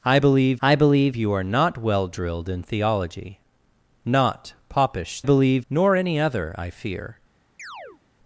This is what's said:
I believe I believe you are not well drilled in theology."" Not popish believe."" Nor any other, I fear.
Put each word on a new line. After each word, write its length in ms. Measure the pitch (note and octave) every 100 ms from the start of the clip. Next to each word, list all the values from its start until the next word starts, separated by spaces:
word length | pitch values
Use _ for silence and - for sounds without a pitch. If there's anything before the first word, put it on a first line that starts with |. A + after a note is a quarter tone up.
I 140 | B2 C#3
believe 460 | C#3+ C3+ C3 B2+
I 140 | C3+
believe 440 | D3 D3 C#3+ C#3 A#2+
you 160 | G#2+
are 100 | G2+
not 360 | F#2+ A#2 E3+ -
well 280 | A2+ G2+ F#2
drilled 420 | - F2 E2+ E2+
in 140 | F2+
theology."" 800 | F2+ A2 G#2+ G#2+ F2 - F#2 G2 _ _ _ _ _ _ A#2
Not 480 | C3+ B2 - - - _
popish 540 | C#3 C3+ - E2 -
believe."" 460 | B2+ C#3 C3+ C3 -
Nor 260 | C#3+ G3
any 240 | F#3 F3+ D3+
other, 360 | D#3 A#2+ D#2+ -
I 140 | F2
fear. 480 | - A2 F2 G#2+ - _ _ _ _ - G#5+ C#5 E4+ _ _